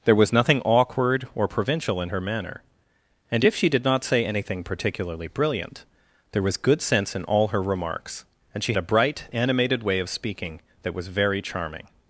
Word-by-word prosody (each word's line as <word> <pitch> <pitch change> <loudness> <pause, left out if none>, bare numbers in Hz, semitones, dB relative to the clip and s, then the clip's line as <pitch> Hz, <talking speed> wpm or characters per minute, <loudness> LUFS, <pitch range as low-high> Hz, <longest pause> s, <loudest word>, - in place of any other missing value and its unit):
There 115 - +8
was 105 +1 +5
nothing 120 +3 +5
awkward 125 +3 +3
or 105 -3 +1
provincial 140 - -1
in 90 - -5
her 95 0 -3
manner; 100 -1 -6 0.7
and 115 +1 0
if 215 - +6
she 175 - +3
did 135 -5 +1
not 130 0 +2
say 120 -3 +2
anything 100 -4 -4
particularly 85 -1 -5
brilliant, 150 - -3 0.5
there 105 - 0
was 95 -1 0
good 135 - +3
sense 100 -1 +1
in 95 - -5
all 105 +1 +3
her 100 -1 -1
remarks, 90 -4 -5 0.3
and 105 - -5
she 120 - +1
a 95 - +1
bright 115 - +2
animated 125 0 +1
way 95 -2 +1
of 90 -1 -3
speaking 90 -8 -6 0.2
that - - -5
was 90 0 -7
very 100 +1 +1
charming. 80 -5 -7
105 Hz, 190 wpm, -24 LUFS, 95-125 Hz, 0.7 s, There